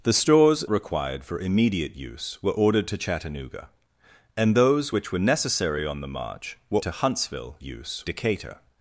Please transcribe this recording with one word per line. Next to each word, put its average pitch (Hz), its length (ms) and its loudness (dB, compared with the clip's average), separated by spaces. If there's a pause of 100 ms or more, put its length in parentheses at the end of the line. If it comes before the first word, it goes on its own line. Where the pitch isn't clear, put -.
The 117 100 2
stores 156 560 6
required 71 540 -2
for - 160 -8
immediate 95 560 2
use - 460 -10
were 98 100 0
ordered 107 360 4
to 101 100 -6
Chattanooga, 73 720 -8 (680)
and 110 180 4
those 139 380 4
which - 220 -2
were 90 80 -2
necessary 92 680 0
on 71 160 -6
the 71 60 -8
march 60 500 -10 (140)
were 101 100 2
to - 80 -6
Huntsville - 720 -4
use 62 420 -12
Decatur. 85 540 -4 (240)